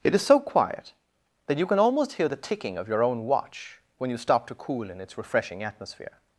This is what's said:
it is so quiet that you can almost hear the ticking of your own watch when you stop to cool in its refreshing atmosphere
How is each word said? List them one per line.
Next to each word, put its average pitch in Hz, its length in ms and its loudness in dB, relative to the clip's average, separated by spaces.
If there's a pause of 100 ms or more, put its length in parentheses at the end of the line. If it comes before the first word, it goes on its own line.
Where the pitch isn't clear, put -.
it - 120 4
is 196 80 2
so 277 160 8
quiet - 540 -2 (520)
that 147 140 0
you 180 80 0
can 202 100 2
almost 247 360 2
hear 160 140 0
the 139 160 -4
ticking 107 360 -6
of 95 100 -6
your 110 140 2
own 120 220 0
watch - 580 -4 (160)
when 127 100 -4
you 123 80 -4
stop 120 300 2
to - 80 -12
cool 113 360 -6
in 90 80 -12
its 95 200 -12
refreshing 104 440 -2
atmosphere - 580 -12 (200)